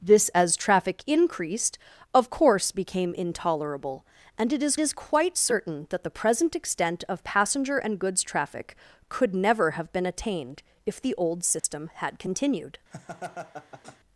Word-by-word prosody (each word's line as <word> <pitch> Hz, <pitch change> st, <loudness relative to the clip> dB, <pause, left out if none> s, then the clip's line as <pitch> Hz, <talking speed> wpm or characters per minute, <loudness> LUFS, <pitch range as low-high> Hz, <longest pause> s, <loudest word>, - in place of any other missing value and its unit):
This, 210 Hz, +2 st, +7 dB
as 175 Hz, -1 st, +4 dB
traffic 190 Hz, -3 st, +2 dB
increased, 240 Hz, -, +1 dB, 0.3 s
of 255 Hz, -1 st, +5 dB
course 230 Hz, -, +4 dB
became 185 Hz, -2 st, -3 dB
intolerable, 150 Hz, -6 st, -4 dB, 0.3 s
and 225 Hz, +2 st, -1 dB
it 295 Hz, -1 st, 0 dB
is 290 Hz, -2 st, +3 dB
is 305 Hz, -2 st, +2 dB
quite 320 Hz, +3 st, 0 dB
certain 170 Hz, -10 st, +1 dB
that 180 Hz, -1 st, -4 dB
the 165 Hz, -, -7 dB
present 230 Hz, -, +1 dB
extent 175 Hz, -, -2 dB
of 190 Hz, -1 st, -6 dB
passenger 265 Hz, +8 st, +1 dB
and 215 Hz, -5 st, -2 dB
goods 190 Hz, 0 st, +1 dB
traffic -, -, -5 dB, 0.4 s
could 250 Hz, -7 st, 0 dB
never 200 Hz, -3 st, +3 dB
have 165 Hz, +1 st, -8 dB
been 180 Hz, -1 st, -1 dB
attained 170 Hz, -, -6 dB, 0.2 s
if 215 Hz, -, -5 dB
the 260 Hz, -, -3 dB
old 175 Hz, 0 st, -2 dB
system 155 Hz, 0 st, 0 dB
had -, -, -6 dB
continued. 260 Hz, +10 st, -3 dB
190 Hz, 145 wpm, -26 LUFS, 170-240 Hz, 0.4 s, This